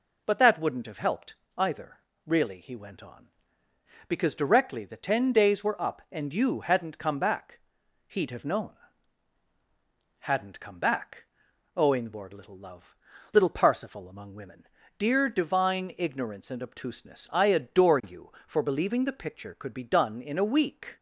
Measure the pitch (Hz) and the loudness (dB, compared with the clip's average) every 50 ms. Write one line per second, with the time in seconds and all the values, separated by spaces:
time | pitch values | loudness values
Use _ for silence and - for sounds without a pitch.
0 | _ _ _ _ _ - 208 - 254 233 208 - 160 156 123 123 117 117 101 - | _ _ _ _ _ -2 4 6 6 6 6 6 -2 -2 -2 -2 -8 -8 -10 -2
1 | - 185 104 - - - - _ _ _ _ - 190 185 147 - - - - _ | -2 -2 -2 -2 -10 -20 -20 _ _ _ _ -2 -2 -2 -2 -6 -12 -18 -20 _
2 | _ _ _ _ _ 151 160 165 139 104 95 90 - - 127 107 101 101 95 - | _ _ _ _ _ 0 0 2 2 0 -4 -14 -14 -14 -14 -12 -12 -16 -16 -18
3 | 107 90 - - - _ _ _ _ _ _ _ _ _ _ _ _ _ - - | -20 -20 -20 -20 -20 _ _ _ _ _ _ _ _ _ _ _ _ _ -20 -20
4 | - _ 175 - - 151 - - 147 139 196 262 262 - - 117 101 - 110 - | -6 _ -4 0 0 -2 0 0 2 4 4 4 4 2 -10 -10 -10 -10 -14 -12
5 | - - 208 240 254 262 233 220 208 202 208 196 - 208 208 - 175 - - - | -4 -2 0 0 0 2 4 6 6 6 4 2 -2 -4 -4 -2 -4 -6 -6 -8
6 | - _ - 160 147 143 139 196 262 254 156 110 - - 180 185 175 160 147 - | -20 _ -8 -8 -6 -4 -2 0 0 0 0 -2 2 2 2 2 2 -6 -12 -4
7 | - 156 147 139 175 202 185 - - - - _ _ _ _ _ _ _ _ _ | -4 -4 -2 0 -2 -2 -2 -4 -8 -18 -20 _ _ _ _ _ _ _ _ _
8 | _ _ - 202 156 123 123 117 - 143 180 220 180 - - _ - _ _ _ | _ _ -4 -4 -4 -4 -6 -8 -4 -4 -2 -2 -4 -6 -14 _ -20 _ _ _
9 | _ _ _ _ _ _ _ _ _ _ _ _ _ _ _ _ _ _ _ _ | _ _ _ _ _ _ _ _ _ _ _ _ _ _ _ _ _ _ _ _
10 | _ _ _ _ - - 139 131 104 101 92 - - 107 92 87 - 220 233 - | _ _ _ _ -2 -2 -2 -2 -2 -10 -16 -16 -16 -16 -10 -2 -2 -2 -2 -2
11 | - _ - - - _ _ _ _ _ _ _ _ _ _ 185 156 143 135 127 | -6 _ -20 -20 -20 _ _ _ _ _ _ _ _ _ _ 2 2 4 2 2
12 | 117 110 104 104 98 92 101 98 95 - 101 92 98 92 90 87 - - _ _ | -2 -6 -10 -12 -12 -12 -16 -18 -18 -18 -18 -16 -16 -16 -18 -18 -20 -20 _ _
13 | _ - - - - - - 214 196 170 - - - 170 - - - - - 104 | _ -20 -20 -20 -20 4 4 4 4 4 2 4 4 4 4 4 -4 -6 -12 -14
14 | 92 90 95 101 101 101 98 104 98 87 - - - _ _ _ _ - _ _ | -14 -12 -14 -14 -14 -14 -14 -14 -14 -16 -18 -20 -20 _ _ _ _ -20 _ _
15 | 202 226 254 269 277 262 - 185 170 151 185 185 185 185 185 185 185 185 - - | 0 2 2 2 2 2 0 0 0 2 2 2 2 2 0 -2 -4 -8 -6 -4
16 | 180 156 135 135 127 110 104 98 - - 135 120 123 113 _ - - 123 110 - | -4 -4 -2 -4 -4 -4 -6 -8 -8 -8 -6 -8 -8 -10 _ -8 -8 -6 -6 -6
17 | _ - - - - - - 170 196 208 190 160 131 - _ 180 185 175 156 131 | _ -10 -6 -6 -6 -2 0 2 4 4 4 2 0 2 _ 6 8 8 6 4
18 | 110 92 90 82 80 - - - - _ - 160 127 147 139 143 175 196 226 247 | 2 -4 -16 -16 -18 -20 -20 -20 -20 _ -2 0 0 0 0 0 0 0 0 0
19 | 262 277 269 - - 156 - - - 101 - _ - 135 127 131 123 117 - 175 | 0 -2 -4 -6 -10 -10 -10 -8 -14 -14 -12 _ -12 -10 -8 -8 -4 2 4 4
20 | 139 110 107 120 123 147 143 175 202 214 247 311 294 - - _ - - - _ | 4 2 -2 -8 -8 -6 -2 -2 0 2 2 2 2 0 -4 _ -18 -18 -16 _